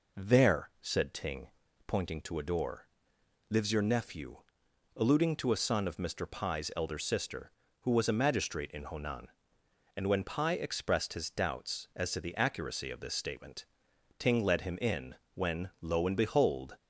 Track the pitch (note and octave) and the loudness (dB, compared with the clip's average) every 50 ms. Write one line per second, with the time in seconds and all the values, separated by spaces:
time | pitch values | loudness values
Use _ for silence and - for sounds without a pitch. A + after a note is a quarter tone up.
0 | _ _ _ G2+ G2 G2+ A#2+ B2+ C3+ G#2+ D#2+ C#2+ - - _ _ - - - F#2+ | _ _ _ -8 4 6 8 8 10 8 6 4 0 -10 _ _ -10 -2 0 0
1 | D2+ C#2+ - - - D#2 C2+ C2 B1+ - _ _ _ _ _ _ _ - - G2 | 0 0 -4 -6 -6 -6 -6 -6 -10 -14 _ _ _ _ _ _ _ -2 -2 -2
2 | F2+ - E2 D#2 - - E2+ D#2 D2 C#2+ F2 E2+ D2 B1 - - - _ _ _ | 0 -2 -6 -8 -6 -4 -4 -4 -2 0 0 0 0 -2 -6 -10 -16 _ _ _
3 | _ _ _ _ _ _ _ _ _ _ G#2+ A2 G#2 G2+ A2 G#2+ G#2 G#2+ A#2+ A#2 | _ _ _ _ _ _ _ _ _ _ 0 0 2 2 2 2 2 2 2 0
4 | - - - E2+ C#2 B1 B1 - _ _ _ _ _ _ _ _ _ _ _ - | -2 -4 -10 -10 -10 -10 -12 -16 _ _ _ _ _ _ _ _ _ _ _ 2
5 | - A#2 D3 D3+ E3 E3 D#3 - - A#2+ A2 - - - A#2+ G#2+ G2+ F2+ E2 - | 4 6 6 6 4 2 0 0 0 0 2 2 2 0 0 0 0 -2 -2 -2
6 | F2+ E2 - - F2 - - - G#2+ F#2 D#2+ D#2 D#2 - - - E2 D#2+ D2+ D2 | -4 -4 -4 -6 -6 -8 -4 -4 -2 -2 -2 -2 -4 -4 -4 -4 -2 -2 -4 -6
7 | - - A#2 - - - - C2 - - _ _ _ _ _ _ _ C3 A#2+ A#2 | -2 -2 -2 -2 -2 -4 -8 -10 -12 -14 _ _ _ _ _ _ _ 2 2 4
8 | A2 - G#2+ A2 C3 D3 C#3 G#2 F2 - - D#2+ D2 C#2+ - D2+ E2+ - E2 D2+ | 4 2 2 2 2 2 2 2 -2 -2 -4 -4 -6 -6 -8 -10 -8 -8 -8 -6
9 | D2 D2+ C#2 A#1+ B1 - _ _ _ _ _ _ _ _ _ _ _ _ _ G2 | -6 -6 -6 -8 -10 -18 _ _ _ _ _ _ _ _ _ _ _ _ _ -2
10 | F#2+ G2 G2+ G2 G2 - - - D3+ D#3+ F3 - - - - - - - F#2 E2 | 2 4 4 2 2 -2 -2 0 0 0 0 -2 -4 -6 -6 -6 0 2 2 2
11 | - - - E2+ D#2+ - _ - F#2+ E2 C2+ B1 - - - - - _ _ - | 2 -4 -6 -8 -8 -6 _ -2 -2 -2 -2 -6 -8 -8 -10 -10 -10 _ _ -4
12 | F2+ - - - D#2+ F2 E2+ - A#2 C#3 - - D#2 B1 - - - C2 B1 A#1 | -4 -4 -4 -6 -6 -6 -2 -2 -2 -2 -2 -6 -8 -6 -6 -6 -8 -8 -8 -8
13 | A1 B1+ - - - D2+ C#2 B1 C2+ C#2 - - - _ _ _ _ _ _ _ | -8 -8 -6 -6 -6 -6 -8 -8 -12 -14 -14 -16 -16 _ _ _ _ _ _ _
14 | _ _ _ _ - C3 A#2+ A#2 G#2 G2 F2 E2 - F#2 F2 - A#2+ A2+ F#2 C#2 | _ _ _ _ 2 2 2 4 4 4 4 2 2 -4 -4 -2 -2 -2 -2 -2
15 | B1+ C2 - - _ _ _ F#2 F#2 F2 E2 E2 F2+ F2+ _ _ - E2 E2 E2 | -6 -10 -16 -18 _ _ _ -2 -2 -2 0 -2 -4 -8 _ _ -4 0 2 2
16 | F2 F#2 G2 G2 A2+ - - D3 C3+ F2 C#2+ C2 C2 C2 - _ _ | 2 2 2 2 0 4 4 4 4 4 2 -2 -8 -12 -16 _ _